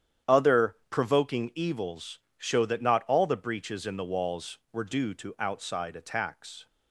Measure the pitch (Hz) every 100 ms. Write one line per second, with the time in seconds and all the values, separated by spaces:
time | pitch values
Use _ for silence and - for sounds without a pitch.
0 | _ _ - 135 139 123 110 - _ -
1 | 117 143 139 127 117 160 170 131 90 82
2 | - - _ _ - 123 113 117 123 113
3 | - 143 180 117 117 113 - 104 104 98
4 | 90 92 90 87 - - _ 113 101 135
5 | 120 95 101 - 101 98 - 90 85 82
6 | - 113 92 - - - - _ _